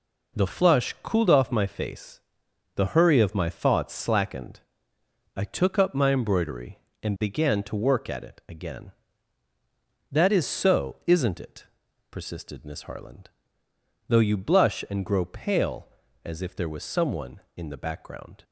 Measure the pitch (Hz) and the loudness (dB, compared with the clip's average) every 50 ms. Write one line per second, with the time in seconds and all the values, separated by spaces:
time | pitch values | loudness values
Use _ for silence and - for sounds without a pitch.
0 | _ _ _ _ _ _ _ 104 98 92 - - 175 180 156 127 - - - _ | _ _ _ _ _ _ _ 0 0 0 0 2 4 6 6 4 2 -2 -10 _
1 | - - - 226 226 185 156 135 127 - 117 113 101 95 - - 76 55 - - | -8 -2 0 2 6 6 6 6 4 2 0 0 0 0 -2 -4 -6 -6 -6 -12
2 | - - - _ _ _ _ _ _ _ _ _ _ _ _ - 95 90 - 160 | -18 -20 -20 _ _ _ _ _ _ _ _ _ _ _ _ 0 0 2 4 4
3 | 175 175 151 123 107 92 - 101 85 85 - - - 135 117 85 73 - - - | 6 6 6 6 4 4 2 0 -2 -2 -4 0 0 2 2 2 0 -4 -8 -8
4 | - - 110 104 98 - - 67 60 50 - - _ _ _ _ _ _ _ _ | -2 0 0 0 0 -2 -6 -10 -10 -12 -14 -20 _ _ _ _ _ _ _ _
5 | _ _ _ _ _ _ _ - 101 - - - 175 190 - - 190 - - 135 | _ _ _ _ _ _ _ -6 -6 -6 -2 0 0 0 2 2 0 0 2 0
6 | 139 135 139 135 117 104 98 92 85 73 65 60 62 - 95 _ _ _ _ _ | 2 2 2 0 2 2 2 2 2 0 -4 -8 -10 -12 -14 _ _ _ _ _
7 | - 107 101 - 110 101 107 147 160 143 110 101 98 - 113 104 107 135 135 117 | -4 -4 -2 -2 -2 -2 0 0 0 0 0 0 -2 -4 -6 -2 0 0 0 0
8 | - - 71 62 - - - - _ - 87 78 85 82 67 57 50 - _ _ | -2 -6 -8 -8 -8 -12 -18 -20 _ -16 -12 -10 -10 -10 -10 -10 -14 -16 _ _
9 | _ _ _ _ _ _ _ _ _ _ _ _ _ _ _ _ _ _ _ _ | _ _ _ _ _ _ _ _ _ _ _ _ _ _ _ _ _ _ _ _
10 | _ _ 135 147 170 196 214 180 139 - - - - 190 170 95 69 67 - _ | _ _ 0 2 2 4 4 2 0 -2 -6 0 2 4 4 4 0 -4 -8 _
11 | _ - 175 175 139 104 85 - - - _ - - _ _ _ _ _ _ _ | _ 2 2 4 4 0 -2 -2 -10 -16 _ -20 -20 _ _ _ _ _ _ _
12 | _ _ - 92 85 - 90 80 - - 71 65 76 73 73 - - - 62 50 | _ _ -12 -10 -8 -8 -10 -10 -10 -12 -14 -12 -12 -12 -12 -12 -10 -12 -12 -12
13 | 50 55 60 - 92 - _ _ _ _ _ _ _ _ _ _ _ _ _ _ | -12 -14 -18 -20 -20 -20 _ _ _ _ _ _ _ _ _ _ _ _ _ _
14 | _ - 120 117 113 104 104 98 95 - 170 196 151 107 - - - - 101 101 | _ 4 4 4 6 4 0 -2 0 2 4 4 4 4 0 -4 -8 -4 -4 -4
15 | 98 - 101 95 87 - - - - 208 202 165 104 76 64 57 - _ _ _ | 0 0 0 0 0 -2 -8 -8 -4 -2 0 0 0 0 -4 -8 -14 _ _ _
16 | _ _ _ _ _ 82 82 80 92 85 _ - 90 80 78 73 - - - 175 | _ _ _ _ _ -8 -6 -6 -6 -6 _ -4 -4 -4 -4 -8 -10 -6 -2 -2
17 | 170 147 98 78 67 62 65 - _ _ _ - 85 76 71 67 - 80 80 - | -2 0 -2 -4 -6 -8 -12 -18 _ _ _ -10 -8 -8 -8 -6 -6 -8 -8 -8
18 | - - - - - - - - _ _ | -10 -14 -14 -14 -14 -16 -20 -20 _ _